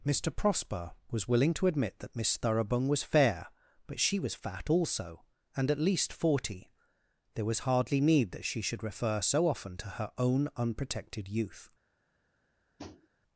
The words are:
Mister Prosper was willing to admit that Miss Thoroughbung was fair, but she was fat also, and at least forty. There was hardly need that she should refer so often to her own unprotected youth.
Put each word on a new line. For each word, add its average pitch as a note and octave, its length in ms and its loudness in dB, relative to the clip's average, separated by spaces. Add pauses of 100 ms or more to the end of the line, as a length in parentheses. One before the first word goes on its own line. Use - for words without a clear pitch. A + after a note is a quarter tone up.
Mister - 280 0
Prosper F#2 640 -2 (160)
was A2+ 160 -2
willing B2 260 4
to F#3 140 2
admit D3 320 0
that - 160 -14
Miss A#2 200 0
Thoroughbung A2+ 520 0
was C#3+ 160 0
fair, A#2 420 4 (400)
but C#3 140 -10
she - 200 0
was C3+ 140 -4
fat - 340 -8
also, D3 580 -2 (300)
and C3+ 140 0
at C#3+ 80 0
least E3 340 0
forty. C3+ 600 -2 (640)
There G#2+ 100 -2
was A2 140 0
hardly C3 420 2
need C#3+ 300 6
that - 140 -10
she - 160 -4
should G#2+ 200 -4
refer G#2+ 400 -2
so D#3 280 2
often G#2 320 -4
to G2+ 100 -10
her G#2 280 -6
own B2+ 300 2 (100)
unprotected A2+ 680 -4
youth. G#2 420 -4 (1700)